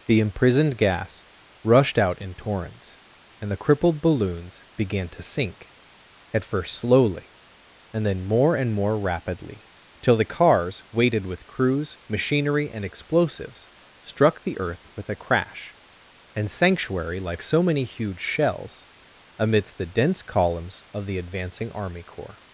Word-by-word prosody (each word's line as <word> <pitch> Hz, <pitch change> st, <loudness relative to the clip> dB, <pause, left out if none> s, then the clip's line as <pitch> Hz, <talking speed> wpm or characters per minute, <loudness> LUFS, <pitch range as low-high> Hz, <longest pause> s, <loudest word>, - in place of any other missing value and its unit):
The 115 Hz, -1 st, +6 dB
imprisoned 125 Hz, +6 st, +3 dB
gas 95 Hz, -5 st, 0 dB, 0.4 s
rushed 125 Hz, +5 st, +6 dB
out 90 Hz, -3 st, +2 dB
in 95 Hz, -2 st, -10 dB
torrents, 95 Hz, -4 st, -8 dB, 0.4 s
and 105 Hz, -1 st, -7 dB
the 100 Hz, -, -2 dB
crippled 150 Hz, +4 st, +3 dB
balloons 95 Hz, -, 0 dB
began 95 Hz, -4 st, -3 dB
to -, -, -15 dB
sink, -, -, -5 dB, 0.6 s
at -, -, 0 dB
first -, -, -4 dB
slowly, 120 Hz, -6 st, +3 dB, 0.6 s
and 110 Hz, -1 st, -3 dB
then 95 Hz, -2 st, -1 dB
more 120 Hz, -, +3 dB
and 125 Hz, -4 st, -1 dB
more 105 Hz, +1 st, 0 dB
rapidly, 90 Hz, -5 st, -6 dB, 0.3 s
till 120 Hz, -, +6 dB
the 110 Hz, -, +2 dB
cars, 110 Hz, -, +3 dB
weighted 115 Hz, -4 st, +2 dB
with 90 Hz, -1 st, -9 dB
crews, 135 Hz, +4 st, -1 dB
machinery, 145 Hz, +6 st, 0 dB
and 105 Hz, -3 st, -7 dB
explosives, 165 Hz, -, -2 dB, 0.3 s
struck -, -, +2 dB
the -, -, -5 dB
earth -, -, -7 dB
with -, -, -11 dB
a -, -, -3 dB
crash, -, -, -2 dB, 0.6 s
and 105 Hz, -1 st, -3 dB
sanctuary, 95 Hz, -, +1 dB
like 85 Hz, -2 st, -6 dB
so 160 Hz, +2 st, +3 dB
many 160 Hz, -7 st, +2 dB
huge 105 Hz, -6 st, -7 dB
shells, -, -, -2 dB, 0.5 s
amidst 110 Hz, -2 st, +1 dB
the 95 Hz, -, -4 dB
dense 155 Hz, -, +1 dB
columns 85 Hz, +1 st, -1 dB
of 100 Hz, -1 st, -7 dB
the 95 Hz, -2 st, -4 dB
advancing 90 Hz, +5 st, -7 dB
army 90 Hz, -4 st, -8 dB
corps. -, -, -16 dB
105 Hz, 145 wpm, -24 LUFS, 95-130 Hz, 0.6 s, The